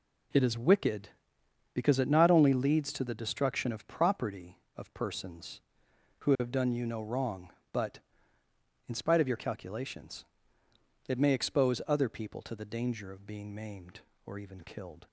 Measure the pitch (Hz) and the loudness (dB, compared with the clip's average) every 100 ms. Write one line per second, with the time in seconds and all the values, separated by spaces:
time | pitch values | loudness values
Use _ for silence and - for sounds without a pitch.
0 | _ _ _ 139 127 113 127 202 - 107 | _ _ _ 2 2 0 4 4 2 -2
1 | 101 _ _ _ _ _ _ - 135 131 | -10 _ _ _ _ _ _ 0 2 2
2 | 131 151 170 170 143 131 139 156 143 - | 4 6 8 8 6 4 2 0 0 -4
3 | 123 113 110 - 135 - 123 110 - - | -4 -4 -6 -2 -2 0 -4 -6 -10 0
4 | 175 - 110 98 87 - _ - - - | 0 2 -4 -6 -14 -20 _ -14 -14 -6
5 | 107 - 90 85 - - _ _ _ _ | -6 -4 -10 -12 -14 -16 _ _ _ _
6 | _ _ - 135 120 131 127 120 117 113 | _ _ 2 2 2 0 0 0 -2 -4
7 | 107 123 127 95 87 _ _ 127 110 - | -4 -2 -2 -4 -12 _ _ -2 -2 -6
8 | _ _ _ _ _ _ _ _ - 117 | _ _ _ _ _ _ _ _ -8 -4
9 | - 165 131 120 127 110 98 110 135 - | 2 4 4 0 -4 -6 -6 -8 -8 -10
10 | - - - _ _ _ _ _ _ _ | -14 -16 -16 _ _ _ _ _ _ _
11 | - 127 143 131 - 151 131 120 - 147 | -6 2 4 4 2 2 2 0 0 2
12 | 127 - 107 101 - 104 104 113 123 110 | 0 -2 -8 -8 -10 -10 -8 -4 -4 -4
13 | 98 95 101 104 104 101 110 98 87 - | -10 -12 -12 -10 -8 -10 -10 -12 -16 -20
14 | _ _ - 101 98 95 87 - 92 76 | _ _ -12 -10 -10 -14 -12 -12 -12 -14
15 | - | -20